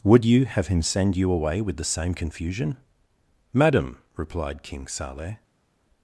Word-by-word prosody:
Would 115 +3 +8
you 120 +3 +6
have 110 -5 -2
him 90 -4 +1
send 95 +4 +1
you 95 0 +1
away 85 +3 0
with 95 -5 -4
the - - -7
same 90 +2 -1
confusion? 85 - -5 0.8
"Madam," 65 -2 +3 0.2
replied - - -7
King 65 -2 -12
Saleh 80 +14 -8
90 Hz, 150 wpm, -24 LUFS, 80-105 Hz, 0.8 s, Would